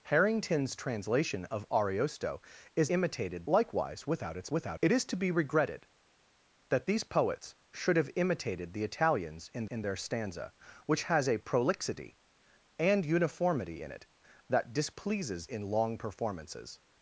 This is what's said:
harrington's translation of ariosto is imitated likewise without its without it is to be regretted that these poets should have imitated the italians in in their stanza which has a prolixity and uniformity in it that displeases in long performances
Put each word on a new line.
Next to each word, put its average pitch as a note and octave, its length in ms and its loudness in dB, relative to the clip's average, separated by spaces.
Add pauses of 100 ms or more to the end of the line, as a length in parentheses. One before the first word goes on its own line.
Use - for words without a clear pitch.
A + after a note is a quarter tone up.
harrington's E3+ 680 2
translation G#2+ 760 0
of G#2+ 180 -4
ariosto G2+ 720 0 (340)
is D#3 160 4
imitated G#2+ 580 -2
likewise A2 600 0
without F#2+ 300 -2
its F#2 160 -8
without A#2 320 -4
it E3 80 6
is B3 140 2
to - 120 -4
be F3+ 140 0
regretted D3 560 0 (840)
that C3 160 2
these G#3+ 180 0
poets - 500 0 (180)
should - 240 2
have D3+ 200 4
imitated G#2 580 0
the G#2 80 -2
italians G2+ 720 0
in A2+ 160 -4
in A#2 120 -4
their G2+ 140 -2
stanza F#2+ 560 -6 (360)
which - 160 2
has D3 240 4
a A2+ 100 2
prolixity A#2+ 800 -2 (640)
and F#3+ 260 2
uniformity D3+ 760 0
in C#2 80 -10
it - 160 -14 (420)
that A#2+ 240 2
displeases C#3+ 720 -2
in G#2+ 160 -6
long A2 340 2
performances F#2 840 -6 (220)